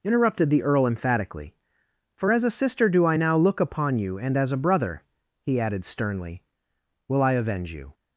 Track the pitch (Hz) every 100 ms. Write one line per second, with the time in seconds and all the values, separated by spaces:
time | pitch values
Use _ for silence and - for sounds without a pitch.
0 | 196 240 226 - 151 147 143 143 127 113
1 | 127 120 95 78 76 _ _ _ _ _
2 | _ _ 190 233 240 - 269 - 220 180
3 | 170 160 160 160 180 - 170 - 147 123
4 | 95 95 127 135 135 135 156 185 104 76
5 | _ _ _ _ - 127 110 101 87 -
6 | 107 95 87 87 _ _ _ _ _ _
7 | - 135 131 127 110 95 87 80 69 -
8 | _